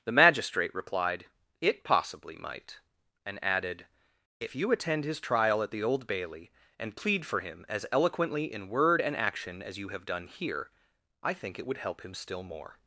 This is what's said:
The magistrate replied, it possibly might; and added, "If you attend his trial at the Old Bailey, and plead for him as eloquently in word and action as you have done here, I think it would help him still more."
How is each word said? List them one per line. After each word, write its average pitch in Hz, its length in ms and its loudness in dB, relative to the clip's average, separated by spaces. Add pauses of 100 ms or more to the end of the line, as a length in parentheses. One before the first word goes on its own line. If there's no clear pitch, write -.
The 110 80 -4
magistrate 127 600 6
replied, 90 520 -2 (340)
it - 260 0
possibly 82 520 2
might; 78 440 -12 (460)
and 101 180 -8
added, 92 420 0 (540)
"If 117 160 -6
you 190 160 2
attend 156 320 0
his 151 160 -4
trial 110 420 4
at 104 100 -2
the 107 120 -2
Old 127 220 0
Bailey, 87 440 -6 (280)
and 110 180 -6
plead 196 300 0
for 101 140 0
him 87 280 -10
as 104 240 -4
eloquently 160 580 2
in 98 200 -8
word 156 320 4
and 147 160 0
action 95 440 -2
as 98 160 -10
you 98 120 -6
have 95 180 -8
done 90 220 -6
here, 87 420 -6 (540)
I 170 100 -2
think 95 240 -8
it - 80 -8
would 135 120 -4
help - 240 -6
him 92 120 -14
still 92 300 -8
more." 80 320 -12 (100)